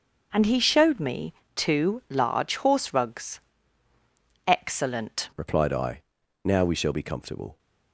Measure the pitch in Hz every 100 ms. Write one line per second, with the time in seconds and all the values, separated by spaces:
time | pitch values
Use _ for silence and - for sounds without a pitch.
0 | _ _ _ 208 214 254 - 302 320 233
1 | 139 131 156 _ _ - - 147 170 233
2 | _ 135 117 - 151 - 269 277 - 135
3 | 120 - - - _ _ _ _ _ _
4 | _ _ _ _ - 180 - - 135 120
5 | 110 - - - - 82 73 67 64 64
6 | _ _ _ _ 92 98 90 80 78 73
7 | - 65 - 50 50 - _ _ _